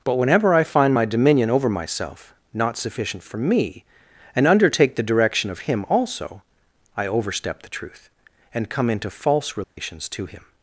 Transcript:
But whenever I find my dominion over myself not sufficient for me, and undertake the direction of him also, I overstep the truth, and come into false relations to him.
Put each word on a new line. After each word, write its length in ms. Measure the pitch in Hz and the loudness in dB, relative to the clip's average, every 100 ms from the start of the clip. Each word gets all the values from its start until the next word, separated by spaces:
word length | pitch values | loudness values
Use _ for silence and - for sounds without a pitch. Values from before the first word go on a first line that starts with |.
But 120 | - | 0
whenever 380 | 127 127 185 208 | 0 4 4 4
I 100 | 165 | 2
find 320 | 156 147 139 | 4 2 4
my 120 | 131 | 4
dominion 460 | 110 117 139 143 113 | 2 4 4 4 4
over 180 | 127 131 | 2 0
myself 640 | 95 82 - 82 - - _ _ | -2 -6 -6 -8 -10 -20 _ _
not 240 | 110 117 113 | -4 -4 -4
sufficient 460 | 113 - 104 - | -8 -6 -6 -8
for 140 | - 110 | -10 -4
me, 480 | 139 233 104 - _ _ _ _ - | 0 0 0 -6 _ _ _ _ -6
and 120 | - 147 | 2 4
undertake 480 | 202 180 - 139 | 6 4 4 2
the 80 | - | 2
direction 480 | 110 113 110 - 101 | 0 2 2 0 -6
of 100 | 92 | -8
him 240 | - 110 95 | -4 -4 0
also, 540 | 202 247 - 76 101 _ _ _ _ _ - | -2 -2 -8 -12 -14 _ _ _ _ _ -6
I 100 | 101 | -2
overstep 560 | 113 101 - 92 - | -2 -2 -6 -8 -10
the 60 | - | -12
truth, 400 | - - - _ _ _ _ _ | -14 -14 -16 _ _ _ _ _
and 160 | 117 107 | -8 -6
come 180 | - 120 | -2 -2
into 220 | 107 104 | -2 -6
false 460 | - 147 147 - - | -4 0 0 -2 -8
relations 520 | 95 - - 82 - | -10 -10 -14 -12 -12
to 160 | - | -10
him. 200 | 92 - _ _ | -10 -12 _ _